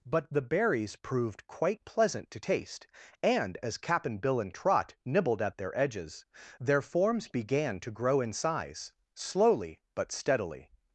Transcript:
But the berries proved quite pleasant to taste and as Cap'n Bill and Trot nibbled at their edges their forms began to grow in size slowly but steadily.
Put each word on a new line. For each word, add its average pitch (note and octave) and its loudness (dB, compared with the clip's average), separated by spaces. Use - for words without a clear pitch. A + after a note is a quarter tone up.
But D3+ 0
the C#3+ 2
berries C#3 0
proved A#2+ -2
quite - -2
pleasant - 0
to - -12
taste - -2
and E3 2
as A2+ -4
Cap'n D3 -2
Bill C3 0
and F#2+ -4
Trot F3+ 0
nibbled B2+ 0
at G2+ -2
their F#2 -6
edges A2 -2
their C#3 4
forms G3+ 0
began B2 0
to A#2 -8
grow B2+ 2
in A#2 -2
size A2+ -4
slowly E3 2
but G2 -2
steadily. F2 -2